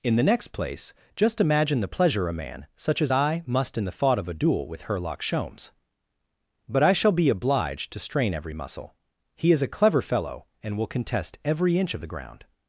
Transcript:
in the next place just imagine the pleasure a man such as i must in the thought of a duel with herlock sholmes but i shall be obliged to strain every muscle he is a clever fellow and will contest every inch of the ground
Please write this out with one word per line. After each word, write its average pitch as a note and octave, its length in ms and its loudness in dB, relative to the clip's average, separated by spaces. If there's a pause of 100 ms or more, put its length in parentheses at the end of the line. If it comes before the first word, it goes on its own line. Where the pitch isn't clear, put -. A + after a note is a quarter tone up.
in A#2 120 4
the A#2 80 4
next A3 240 2
place - 480 -6 (200)
just A3 260 2
imagine D3+ 380 4
the G2+ 80 0
pleasure G#2 400 2
a E2+ 60 -2
man D2 320 -8 (100)
such - 280 0
as C3 100 2
i D3 360 2
must B2+ 300 0
in G#2+ 80 0
the F#2 140 -6
thought C3 200 4
of F2 100 -4
a E2+ 60 -6
duel E2 340 2
with E2 140 -10
herlock F2 380 -4
sholmes F#2 520 -4 (960)
but C3 160 2
i F3 80 6
shall G3+ 200 4
be E3 160 4
obliged G2+ 640 0
to - 60 -10
strain A2+ 360 0
every D#2 200 -6
muscle - 420 -10 (400)
he E3 160 2
is C#3+ 120 4
a B2+ 120 -4
clever F3 280 4
fellow D2 420 -4 (160)
and G#2 160 -6
will G#2+ 80 0
contest A2+ 580 -4
every E3+ 360 0
inch F#3+ 160 -2
of D#2+ 80 -8
the D#2+ 100 -10
ground A#1+ 340 -12 (240)